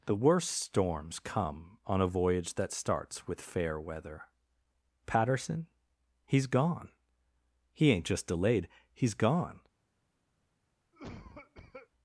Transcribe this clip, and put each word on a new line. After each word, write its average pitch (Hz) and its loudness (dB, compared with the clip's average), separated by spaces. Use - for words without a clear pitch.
"The 107 2
worst 156 4
storms 82 -2
come 82 -6
on 95 2
a 95 6
voyage 90 0
that - -4
starts - -4
with 87 -8
fair 80 -4
weather. 78 -12
Patterson? 131 0
He's 135 2
gone; 147 0
he 151 6
ain't 87 2
just - -2
delayed; 92 2
he's 117 0
gone." - 0